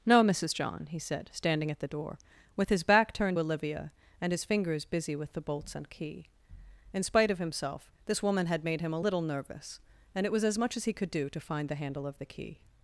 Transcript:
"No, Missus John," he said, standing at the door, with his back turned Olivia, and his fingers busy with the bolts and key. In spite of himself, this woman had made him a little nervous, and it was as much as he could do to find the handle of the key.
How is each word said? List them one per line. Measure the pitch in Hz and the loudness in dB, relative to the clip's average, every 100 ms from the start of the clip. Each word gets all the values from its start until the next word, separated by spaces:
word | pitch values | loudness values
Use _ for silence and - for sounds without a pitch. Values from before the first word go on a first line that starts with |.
"No, | 226 240 | 8 8
Missus | 214 180 160 | 8 4 0
John," | - 131 85 147 | -2 -4 -6 -10
he | 165 | -10
said, | - 147 - | -6 -6 -6
standing | - 170 156 151 | -4 0 0 -2
at | 147 | -4
the | - | -6
door, | 151 156 - - - - | -6 -8 -12 -18 -20 -10
with | - 196 | -2 2
his | 190 | 2
back | 165 208 220 | 8 6 6
turned | - 202 180 | 0 0 2
Olivia, | 156 156 151 151 143 - - - | 0 0 -2 -6 -8 -16 -20 -4
and | 175 | -2
his | 175 | -2
fingers | - 214 175 151 - | 0 0 2 -2 -2
busy | 170 160 | -2 -2
with | 147 151 | -6 -6
the | 170 | -6
bolts | 151 147 - 147 | -4 -4 -6 -10
and | 143 | -12
key. | - 156 170 160 _ - - - - - | -10 -10 -10 -16 _ -20 -20 -20 -20 -8
In | 190 | -4
spite | 190 220 220 | 2 4 4
of | 180 | 2
himself, | 170 - 139 143 - _ - | -2 -4 -6 -6 -14 _ -4
this | 214 | 0
woman | 202 196 175 | 2 2 2
had | 165 | 0
made | 165 160 | 0 -2
him | 165 | -2
a | 160 | 0
little | 208 180 | 0 0
nervous, | 165 139 135 143 - - - - - | 0 -4 -6 -12 -14 -18 -20 -20 -8
and | 190 196 | -4 0
it | |
was | 220 | 2
as | 214 214 | 2 2
much | 240 233 | -2 -2
as | |
he | 226 | -4
could | - 185 | -2 -2
do | 160 139 | -2 -4
to | 160 | -6
find | - 151 147 | -4 -4 -2
the | 147 | -4
handle | 143 139 143 | -4 -6 -8
of | 139 | -8
the | - | -14
key. | - - 151 - - | -10 -12 -14 -20 -20